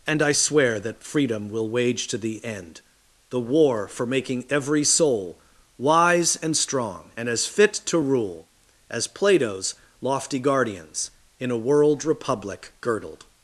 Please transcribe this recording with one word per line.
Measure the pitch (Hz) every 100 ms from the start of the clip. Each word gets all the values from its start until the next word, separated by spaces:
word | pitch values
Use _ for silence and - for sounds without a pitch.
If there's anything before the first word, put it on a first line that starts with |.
| -
And | 156
I | 151
swear | 143 - 147 127 107
that | 110 107
Freedom | - 156 131 110 104
will | 113 110
wage | 120 123 117 -
to | 113
the | 110 110
end | 117 104 82 78 _ _ _ _ _
The | 127
war | 117 156 147 110 98
for | -
making | 120 131 - 123 -
every | 147 135 151
soul | 143 - 156 113 90 - _ _ _ -
Wise | 131 160 175 175 165 -
and | 160 147
strong | - 139 113 85 78
and | - 120
as | 113
fit | - - 208 -
to | - 170
rule | 139 131 104 82 - _ _ _ _
As | 117 -
Plato's | - 202 180 117 95 - - _ _
lofty | 127 135 - 135
guardians | 135 135 117 92 78 - - _ _ _
In | 127
a | 117
world | 117 147 147 143
republic | 143 151 - 113 98 92 - _
girdled! | 120 107 85 78 - _